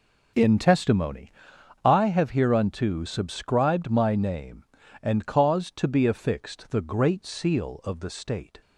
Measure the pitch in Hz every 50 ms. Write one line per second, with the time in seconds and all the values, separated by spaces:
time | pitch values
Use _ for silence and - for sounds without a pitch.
0 | _ _ _ _ _ _ _ 233 226 - 110 202 - 175 185 - - - 113 95
1 | 82 73 69 62 - - _ - - - - - - _ - _ - 123 143 185
2 | 220 214 175 180 160 117 - 135 131 123 120 113 110 98 - - 127 107 90 82
3 | 85 - - - 95 82 - - - - 123 120 123 147 170 180 170 117 113 117
4 | 113 110 107 104 101 98 90 78 67 65 60 52 - _ _ _ _ - - -
5 | - 110 110 107 - - - 147 143 147 160 185 180 - _ - - 143 127 139
6 | 127 120 110 - - - 98 71 - - - - - - - 110 85 80 98 107
7 | 127 151 190 185 - - - - - 170 170 120 82 65 65 - - 98 92 82
8 | 92 87 - - - - 120 90 69 - - - _ _ _